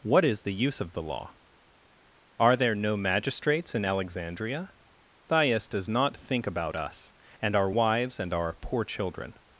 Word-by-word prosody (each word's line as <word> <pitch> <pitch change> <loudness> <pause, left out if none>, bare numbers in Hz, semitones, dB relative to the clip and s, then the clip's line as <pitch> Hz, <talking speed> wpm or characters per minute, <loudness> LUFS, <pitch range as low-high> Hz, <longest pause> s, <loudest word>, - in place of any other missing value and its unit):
What - - +6
is 105 - +2
the 100 - -3
use 130 +8 0
of 85 - -6
the - - -5
law? 80 - -8 1.1
Are 120 +2 +8
there 125 -3 +3
no 105 0 0
magistrates 125 - +1
in 105 -4 0
Alexandria? 95 - -3 0.6
Thais 140 -10 +4
does 100 0 -4
not 130 +6 +2
think 125 -4 -3
about - - -3
us - - -7 0.3
and 105 -1 +1
our 95 -1 +4
wives 115 +3 +2
and 90 -1 -4
our 85 0 -2
poor - - -2
children. - - -6
110 Hz, 165 wpm, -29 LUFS, 95-125 Hz, 1.1 s, Are